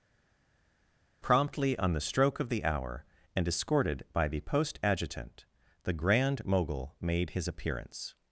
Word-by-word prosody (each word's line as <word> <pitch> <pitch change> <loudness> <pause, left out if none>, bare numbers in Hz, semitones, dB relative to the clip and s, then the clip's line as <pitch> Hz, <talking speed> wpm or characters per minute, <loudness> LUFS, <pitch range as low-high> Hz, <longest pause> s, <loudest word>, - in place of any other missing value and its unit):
Promptly 135 0 +3
on 95 -2 +2
the 75 - -1
stroke 135 - +3
of - - -3
the 115 -3 -2
hour, 65 -7 -2 0.3
and 90 -2 0
escorted 85 - +1
by 85 -2 +2
the 75 0 -4
post 150 +1 0
adjutant, 90 -11 -2 0.4
the 90 - 0
grand 110 - +3
mogul 75 -7 -1
made 85 0 0
his - - -3
appearance. - - -6
90 Hz, 135 wpm, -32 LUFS, 75-130 Hz, 0.4 s, Promptly